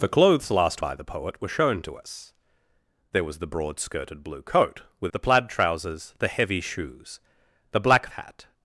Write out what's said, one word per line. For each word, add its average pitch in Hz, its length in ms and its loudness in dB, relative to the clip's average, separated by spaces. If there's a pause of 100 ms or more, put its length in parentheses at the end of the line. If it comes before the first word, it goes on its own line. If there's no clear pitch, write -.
The 98 80 0
clothes 170 400 6
last 87 340 2
by 69 160 -4
the - 80 -16
Poet - 380 -8
were 101 80 -6
shown 123 320 0
to 78 160 -12
us. - 340 -18 (800)
There 90 140 2
was 78 140 -8
the 85 60 -6
broad 76 320 -4
skirted 73 460 -8
blue 71 180 -12
coat, - 420 0 (180)
with 92 120 -2
the 104 60 -4
plaid 127 300 4
trousers, 82 680 -2
the 110 80 0
heavy 95 340 0
shoes, - 600 -10 (500)
the 107 100 0
black 123 300 4
hat. - 380 -16 (180)